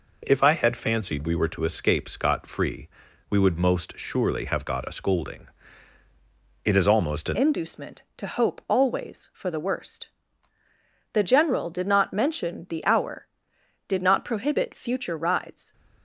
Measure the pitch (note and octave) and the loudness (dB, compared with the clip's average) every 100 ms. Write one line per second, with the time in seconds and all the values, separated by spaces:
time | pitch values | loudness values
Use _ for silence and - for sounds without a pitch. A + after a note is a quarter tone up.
0 | _ _ - C3+ C#3+ E3 A#2+ - A#2 A2+ | _ _ 2 4 4 4 0 0 -2 -2
1 | G#2 C#2+ D#2 E2 D#2+ - D#2+ - - D#2+ | -2 -2 -2 0 0 0 -4 0 0 0
2 | - - D2+ D2 - - D#2+ A#1+ C#2+ - | -2 -2 0 0 -4 -2 -2 -2 -14 -20
3 | - _ _ G2+ F#2+ E2 F2+ F2+ - - | -20 _ _ 2 4 4 2 2 -2 -8
4 | - C3 G#2+ B1 A1+ D2+ - B1+ - - | -4 0 0 -2 -4 -4 -4 -6 -4 -4
5 | - F#2 D2+ - - _ - - - _ | 0 0 -2 -12 -18 _ -20 -20 -20 _
6 | _ _ _ _ _ _ - F#2+ F#2 A2 | _ _ _ _ _ _ 2 4 6 4
7 | D#2+ D2 - B2 D4 C4+ D#3+ - C#3+ - | 2 -2 -2 0 2 0 -4 -8 -10 -14
8 | _ - F3+ - A#3 - - A#3+ C4+ E3 | _ -12 -8 0 0 -2 -2 2 2 0
9 | - - - - F#3 D#3 F3 F3+ - - | -6 -12 -16 -8 -4 -4 -4 -4 -6 -14
10 | - _ _ _ _ _ _ _ _ _ | -14 _ _ _ _ _ _ _ _ _
11 | _ G#3+ F#3+ C4 E4 F#3 F3 F3 F#3 G3+ | _ 0 4 4 4 0 -2 -4 2 2
12 | - G3 C#4 - F3 - F3 D#3+ - A3 | 2 0 0 0 -6 -6 -8 -2 2 2
13 | C#3+ - _ _ _ _ _ _ _ F#3 | 0 -10 _ _ _ _ _ _ _ 0
14 | F3+ G3 - G#3+ B3+ C#4 - - - B3+ | 4 2 0 -2 0 0 -2 -6 -4 -4
15 | - D#3+ E3 F3+ - - - _ _ _ | -4 -2 0 -2 -4 -16 -20 _ _ _